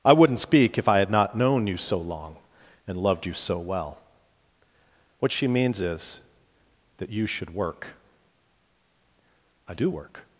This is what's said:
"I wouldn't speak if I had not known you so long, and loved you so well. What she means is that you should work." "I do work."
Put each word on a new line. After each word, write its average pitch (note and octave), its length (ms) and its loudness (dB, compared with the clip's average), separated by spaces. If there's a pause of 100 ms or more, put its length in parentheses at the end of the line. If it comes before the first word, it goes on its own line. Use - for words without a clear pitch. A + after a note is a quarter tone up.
"I C#3 100 8
wouldn't D#3 260 6
speak - 380 4
if A2 100 2
I G2+ 120 6
had G2 120 0
not G#2+ 260 2
known B2 300 2
you F#2 100 -4
so F#2+ 220 -2
long, D#2+ 380 -10 (500)
and F#2 100 -8
loved F#2 280 0
you F2 80 -4
so F2 260 -6
well. F2 420 -8 (1200)
What C3+ 120 0
she - 160 -2
means B2 320 0
is E2+ 420 -6 (760)
that F#2 120 -10
you G#2+ 160 -2
should E2+ 280 -8
work." F2 340 -6 (1800)
"I F2+ 60 -12
do C#3+ 180 -2
work." - 380 -10 (140)